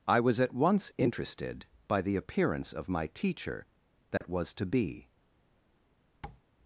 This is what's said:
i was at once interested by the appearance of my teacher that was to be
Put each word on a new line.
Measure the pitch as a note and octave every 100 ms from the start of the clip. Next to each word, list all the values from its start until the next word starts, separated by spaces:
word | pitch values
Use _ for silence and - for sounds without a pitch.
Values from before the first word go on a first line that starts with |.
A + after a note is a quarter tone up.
| -
i | A2+
was | A#2+ A#2
at | B2+
once | A#2+ D#3+ G#3 - -
interested | B2 - - - B1+ B1+ - _ -
by | G2+
the | F#2
appearance | F#2+ - - D#3+ C#2+ C2+
of | - D#2
my | E2+ D#2+
teacher | - G3 - - G#1+ - _ _ _ _
that | - -
was | F2 E2+
to | - F#2+
be | C3 F2+ - - _ _ _ _ _ _ _ _ _ _ _ - - _ _